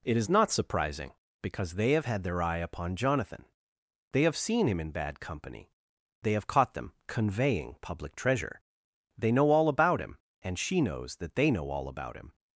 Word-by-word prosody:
It 120 -3 +1
is 110 -3 0
not - - +5
surprising, 75 -1 -2 0.3
because 85 -3 -5
they 110 +7 +1
have 155 +1 +3
had 105 -6 -3
their 90 -1 -3
eye 85 0 0
upon 85 +1 -6
Jonathan. 135 +1 -1 0.7
They 135 - +4
have 165 -3 +3
seen 225 -2 +1
him 90 - 0
in 80 -1 -7
bad - - -6
company. - - -13 0.5
They 110 - +1
have 105 -2 -2
caught - - +4
them - - -10
"conveying" 110 +2 -1
public - - -10
treasure. - - -1 0.6
They 110 - +1
know 145 +5 +5
all 155 +1 +6
about 145 - +4
him, - - -12 0.2
and 90 -1 -6
she 185 - +1
knows 60 - -4
that - - -10
they 150 +5 +4
know 85 - -2
all 70 -1 -5
about 65 - -10
him. - - -17
105 Hz, 190 wpm, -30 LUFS, 85-140 Hz, 0.7 s, all